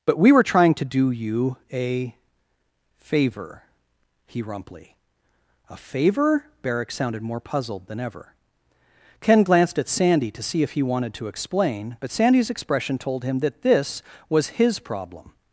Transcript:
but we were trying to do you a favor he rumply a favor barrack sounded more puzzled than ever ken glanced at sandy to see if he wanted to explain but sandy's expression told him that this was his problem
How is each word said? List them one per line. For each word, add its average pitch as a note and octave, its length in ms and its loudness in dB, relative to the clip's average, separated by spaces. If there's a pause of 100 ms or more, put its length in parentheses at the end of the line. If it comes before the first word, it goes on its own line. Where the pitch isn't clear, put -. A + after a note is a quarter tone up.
but C#3+ 120 0
we F#3 140 8
were C4 120 6
trying F3 320 4
to - 100 -4
do C3 260 0
you A#2 460 -2 (140)
a B2+ 440 -4 (840)
favor A#2 640 -2 (600)
he - 160 -8
rumply G2 520 -12 (760)
a E2 60 -16
favor C4 680 0 (180)
barrack A#2+ 300 -4
sounded A#2 280 -4
more A#2 200 -8
puzzled A2 460 -6
than G#2+ 120 -10
ever A#2+ 360 -12 (840)
ken A3 220 6
glanced F3 340 4
at C3+ 120 -2
sandy E3 420 0
to - 120 -14
see D#3+ 200 -2
if C3+ 100 -4
he C#3+ 100 -2
wanted B2 320 -2
to A2 120 -10
explain A#2 720 -4
but C3 120 -10
sandy's B3 400 2
expression C#3 460 -4
told C3 280 -6
him C3 140 -2
that C#3+ 240 -4
this F3+ 380 0 (280)
was D#3 300 0
his A#3 200 2
problem F2+ 540 -12 (200)